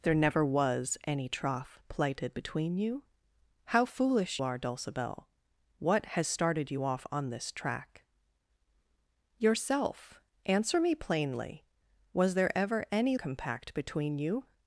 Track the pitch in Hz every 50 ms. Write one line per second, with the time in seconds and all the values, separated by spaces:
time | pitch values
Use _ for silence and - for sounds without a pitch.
0 | - 170 160 156 151 151 147 160 151 139 131 143 139 131 123 127 127 - - -
1 | - 151 147 139 131 127 - - - 139 135 123 135 - - - _ _ - -
2 | 151 139 135 - - 123 _ - - - - 156 156 165 175 185 214 226 247 285
3 | _ _ _ _ _ _ _ _ _ _ _ _ _ - - 233 247 247 - -
4 | 254 262 269 226 185 - - - 135 131 127 127 - 123 123 123 - - 131 131
5 | 120 110 - - - _ _ _ _ _ _ _ _ _ _ _ - 160 196 214
6 | - - - 175 160 - - - 170 165 165 156 143 - 139 131 135 139 131 127
7 | - - 143 147 143 127 120 113 - - - - - 139 120 123 - _ _ -
8 | _ _ _ _ _ _ _ _ _ _ _ _ _ _ _ _ _ _ _ _
9 | _ _ _ _ _ _ _ _ 226 214 226 - - - 269 285 269 - - -
10 | - - - - _ _ _ _ _ - 190 202 226 - - 349 330 349 311 302
11 | - - 175 156 147 139 127 117 117 - - 147 _ _ _ _ _ _ _ _
12 | _ _ - 180 185 190 180 190 185 - - 180 196 202 233 220 - _ 208 214
13 | 240 269 262 247 - 147 135 - - 143 117 117 - - - 151 135 - - 160
14 | 147 147 147 143 147 160 202 262 - _ _ _ _